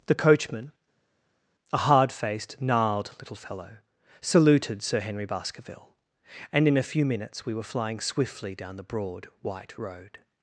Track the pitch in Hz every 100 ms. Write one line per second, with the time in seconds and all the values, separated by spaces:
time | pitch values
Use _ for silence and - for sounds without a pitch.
0 | - 156 160 185 - 110 139 _ _ _
1 | _ _ _ _ _ _ _ 139 120 139
2 | 131 - 110 107 - - 131 117 113 104
3 | 101 - - 107 - 98 92 110 _ _
4 | _ - - 180 151 147 - 101 - 113
5 | 101 104 101 95 - - - - - _
6 | _ _ _ - - 151 151 139 127 156
7 | 143 113 107 - - 110 107 127 110 110
8 | - - 127 - 101 95 92 95 95 113
9 | 98 90 - _ 110 95 95 - 104 90
10 | 95 - _ _